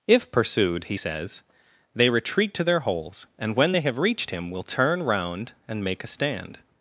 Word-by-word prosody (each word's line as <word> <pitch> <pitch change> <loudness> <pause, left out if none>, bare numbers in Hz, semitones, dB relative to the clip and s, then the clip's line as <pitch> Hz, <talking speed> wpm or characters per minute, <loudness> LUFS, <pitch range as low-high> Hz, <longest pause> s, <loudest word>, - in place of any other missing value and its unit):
If 235 +3 +6
pursued, 90 -7 +2
he 100 - -4
says, 100 - -5 0.5
they 120 +2 +6
retreat 195 - +1
to 175 - 0
their 170 -1 +3
holes, 85 - -5
and 110 +1 -4
when 150 +7 +5
they 180 -1 +3
have 140 -4 -1
reached 215 +7 +1
him, 85 -1 -6
will 90 0 -7
turn 170 +7 +1
round 100 0 -2
and 110 -2 -6
make 95 -1 -4
a - - -8
stand. - - -3
120 Hz, 195 wpm, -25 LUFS, -, 0.5 s, If